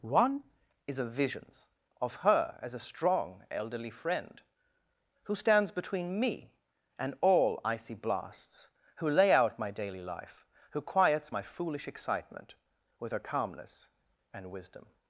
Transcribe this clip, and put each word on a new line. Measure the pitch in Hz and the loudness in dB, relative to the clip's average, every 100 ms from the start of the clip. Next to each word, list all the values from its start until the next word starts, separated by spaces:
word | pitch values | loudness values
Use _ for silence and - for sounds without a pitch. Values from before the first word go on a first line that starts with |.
One | 113 151 254 277 - _ _ _ - | 4 4 4 2 -8 _ _ _ -8
is | 131 | -4
a | |
visions | 117 120 139 - - - - _ _ _ | -2 0 0 0 -10 -18 -20 _ _ _
of | 123 | -4
her | - 190 180 85 - | 2 4 4 2 -4
as | 123 | -8
a | 120 | -8
strong | - - 165 180 85 92 - | -10 0 2 2 -2 -8 -6
elderly | - 110 113 117 | -4 -4 -6 -8
friend | - 160 175 - - _ _ _ _ _ _ _ _ | -6 -4 -4 -6 -18 _ _ _ _ _ _ _ _
who | - | -6
stands | 208 - 208 208 | 0 4 4 4
between | 190 - 185 175 190 | -4 -4 -4 -2 0
me | 247 - - _ _ _ _ - | 0 -2 -10 _ _ _ _ -6
and | 135 - | -6 2
all | 185 180 117 90 | 6 6 4 2
icy | 113 113 - | -2 -4 -6
blasts, | 107 110 95 90 - - - - _ _ - | -6 -2 -2 -2 -12 -14 -14 -16 _ _ -4
who | 160 | 2
lay | 151 196 | 4 6
out | 147 117 - | 6 4 0
my | 104 | -6
daily | 101 101 92 | -4 -6 -6
life, | 90 87 - - _ _ _ | -8 -10 -12 -20 _ _ _
who | 151 | -8
quiets | - 190 180 151 - | -2 4 4 4 -2
my | 104 | -6
foolish | - - 175 143 - | -6 -6 -4 -4 -8
excitement | - - 98 - - - - _ _ _ _ | -8 -2 -2 -4 -16 -16 -20 _ _ _ _
with | 113 | -6
her | 107 | -6
calmness | - 143 107 76 - - - _ _ _ _ | -2 -2 -2 -6 -14 -16 -18 _ _ _ _
and | 104 92 | -14 -10
wisdom. | 92 87 - - _ | -12 -12 -18 -20 _